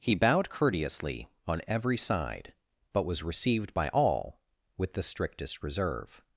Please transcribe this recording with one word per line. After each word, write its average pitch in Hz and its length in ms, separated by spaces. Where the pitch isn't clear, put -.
He 113 120
bowed 151 340
courteously 76 800
on 82 220
every 117 300
side, 60 560
but 98 100
was 82 180
received 104 520
by 78 160
all 92 520
with 95 180
the 95 80
strictest - 640
reserve. 76 580